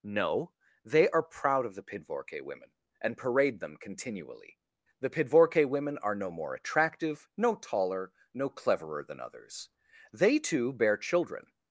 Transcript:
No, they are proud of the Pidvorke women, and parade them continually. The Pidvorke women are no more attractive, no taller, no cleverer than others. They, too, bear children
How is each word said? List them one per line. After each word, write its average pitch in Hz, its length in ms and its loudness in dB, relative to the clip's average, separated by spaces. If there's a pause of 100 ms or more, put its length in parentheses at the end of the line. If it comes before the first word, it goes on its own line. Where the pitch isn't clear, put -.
No, 104 500 -2 (300)
they 151 260 4
are 165 120 2
proud 139 440 0
of 98 100 -8
the 98 80 -10
Pidvorke 78 580 -10
women, 67 300 -14 (300)
and 113 160 -4
parade 131 420 0
them 76 180 -10
continually. 73 800 -12 (420)
The 127 120 -4
Pidvorke 160 580 6
women 143 300 -4
are 104 160 -2
no 98 160 -4
more 78 240 -6
attractive, 156 720 -2 (100)
no 220 180 2
taller, 95 560 -2 (220)
no 131 160 -4
cleverer 78 540 -2
than 69 160 -12
others. 60 500 -14 (440)
They, 208 260 2
too, 139 340 -2
bear 107 240 2
children - 540 -4 (180)